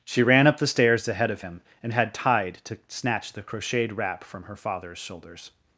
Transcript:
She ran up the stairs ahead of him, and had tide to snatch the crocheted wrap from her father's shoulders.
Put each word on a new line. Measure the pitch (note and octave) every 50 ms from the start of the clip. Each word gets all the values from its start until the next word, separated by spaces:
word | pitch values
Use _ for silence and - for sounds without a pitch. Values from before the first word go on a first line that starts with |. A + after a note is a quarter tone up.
| _
She | - - B2+ A#2+
ran | A#2+ B2+ C3+ C#3+
up | D3+ D3
the | - D3+
stairs | C3+ - - A#2+ A#2 A#2 A2 -
ahead | A#2+ G2+ F2+ A#2 A2+
of | G#2 -
him, | - F2+ F2 E2+ _ _ _ _
and | - A#2
had | A2+ A#2+ A2+ G#2+ -
tide | - - C3 A#2+ A2 G2 F2+ F2 - _
to | - A2 - _
snatch | _ - - - B2 A2+ G2+ - -
the | - G#2
crocheted | G2 - - G#2+ - - - A#2+ A#2 A2 G#2
wrap | G#2 G#2 F#2 F#2 F2+ -
from | - - F#2+ F2+
her | - G2+
father's | - - A2 F#2+ F2+ F2+ F2 F2 -
shoulders. | - - F#2+ E2+ E2 E2+ E2+ F2 - - _ _ _ _ _